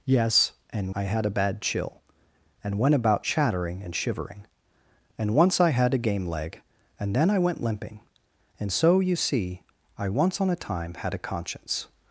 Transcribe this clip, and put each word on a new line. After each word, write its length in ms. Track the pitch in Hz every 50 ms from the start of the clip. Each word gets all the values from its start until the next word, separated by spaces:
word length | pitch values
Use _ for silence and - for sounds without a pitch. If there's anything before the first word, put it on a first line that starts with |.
| _
Yes, 480 | 131 127 120 113 113 - - - - - _ _ _
and 240 | - 107 98 95 95
I 80 | 101 98
had 220 | 90 104 113 110
a 40 | 104
bad 320 | 101 104 98 101 95 101
chill, 400 | - - - 98 87 - - - _ _ _ _ _ _ _ _ _ _ _ _ -
and 160 | 104 101 101
went 160 | 120 139 151
about 260 | 131 113 113 104 -
chattering 640 | - - - 160 147 123 95 90 87 85 87 92
and 120 | 101 90 85
shivering; 520 | - - - - - 76 - - 101 - _ _ _ _ _ _ _ _ _ _ _ _ _ _ -
and 160 | 110 104 110
once 260 | 135 170 185 - -
I 100 | 180 165
had 220 | 135 120 127 127
a 60 | 139 123
game 280 | 117 110 101 101 92
leg, 360 | 87 82 78 78 80 - - _ _ _ _ _ _ _ _
and 160 | 104 101 98
then 140 | 127 151 190
I 100 | 208 190
went 240 | 175 175 175 -
limping; 380 | 117 113 107 98 - - 107 107 _ _ _ _ _ _ _ _ _ _ _ _
and 140 | 107 98
so, 280 | - - - 165 180 190
you 140 | 190 185 180
see, 480 | - - - 147 120 92 90 90 - _ _ _ _ _ _ _ -
I 100 | 104 98
once 320 | 98 127 160 185 - -
on 80 | 190 185
a 80 | 175
time 380 | - - - 95 85 85 85 85
had 180 | - - 92
a 60 | 90 90
conscience. 680 | - - 98 87 82 - - - _ - - - - - _ _ _ _